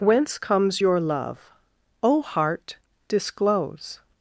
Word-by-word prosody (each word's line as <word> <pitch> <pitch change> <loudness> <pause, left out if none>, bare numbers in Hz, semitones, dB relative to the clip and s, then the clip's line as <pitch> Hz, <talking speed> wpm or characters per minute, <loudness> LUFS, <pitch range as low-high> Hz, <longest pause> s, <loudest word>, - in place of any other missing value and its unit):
Whence 230 +9 +3
comes 195 -1 +1
your 185 -2 +4
love? 150 -4 -3 0.6
O 280 +7 +4
heart, 160 - -3 0.3
disclose! 205 -4 -1
195 Hz, 100 wpm, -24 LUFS, 170-215 Hz, 0.6 s, your